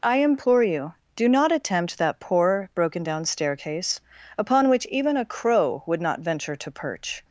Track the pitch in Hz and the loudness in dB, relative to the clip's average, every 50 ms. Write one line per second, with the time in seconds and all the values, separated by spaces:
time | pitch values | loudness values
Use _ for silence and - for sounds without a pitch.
0 | - 233 247 269 285 294 285 269 - 254 247 247 233 196 165 147 147 170 - _ | 0 2 2 2 4 2 2 2 2 2 4 4 4 2 0 -2 -4 -8 -12 _
1 | _ _ _ - 226 240 254 269 294 320 339 302 - - 196 175 175 170 - - | _ _ _ 0 2 4 4 4 4 2 2 0 0 -2 -2 -2 -2 -2 -2 0
2 | 170 151 - _ - - 185 175 170 185 196 196 196 - _ 180 170 160 - 175 | 0 0 0 _ -4 0 2 2 4 4 2 0 -4 -6 _ -2 -2 0 -2 -4
3 | 165 160 156 156 165 156 - - 156 143 143 143 - 156 151 170 185 - - - | -4 -4 -4 -4 -4 -6 -4 -2 -2 -4 -4 -4 -8 -8 -8 -6 -6 -6 -8 -8
4 | _ _ - - - - - - 214 - 254 269 269 262 254 247 - - 226 269 | _ _ -20 -20 -20 -12 -6 -6 0 2 4 4 6 4 4 2 0 -4 -4 -2
5 | 277 294 294 269 233 _ - - - 233 240 214 160 131 - 143 - - 165 165 | 0 0 0 0 -4 _ -8 -2 0 2 4 4 2 2 -2 -4 -4 -4 -4 -2
6 | 175 165 135 - 160 170 165 151 - - 147 135 - 151 - - - 139 92 - | 0 -2 -4 -2 -4 -4 -4 -4 -6 -8 -10 -10 -10 -14 -12 -10 -10 -10 -10 -8
7 | - - - - _ _ | -10 -12 -12 -12 _ _